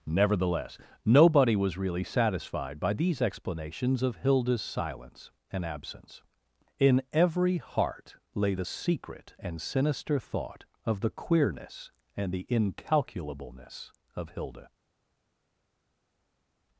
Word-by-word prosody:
Nevertheless, 90 0 +1 0.3
nobody 140 -1 +8
was 100 -3 0
really 95 -2 -2
satisfied 90 - -2
by 100 - +1
these 165 - -1
explanations 105 +4 -2
of 130 -3 0
Hilda's 125 -3 +2
silence - - -7 0.2
and 95 -2 -3
absence. 85 - -10 0.6
In 135 -1 +6
every 180 +2 +3
heart - - -3 0.2
lay 100 -1 +1
the 95 -1 -3
secret 175 - -4
and 80 -2 -7
sinister 145 - 0
thought - - -7 0.2
of 110 -3 -1
the 115 - 0
queerness 165 -4 -1 0.2
and 100 -2 -3
the 95 0 -5
incalculableness 90 - -3 0.2
of - - -7
Hilda. - - -9
110 Hz, 105 wpm, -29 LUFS, 90-135 Hz, 0.6 s, nobody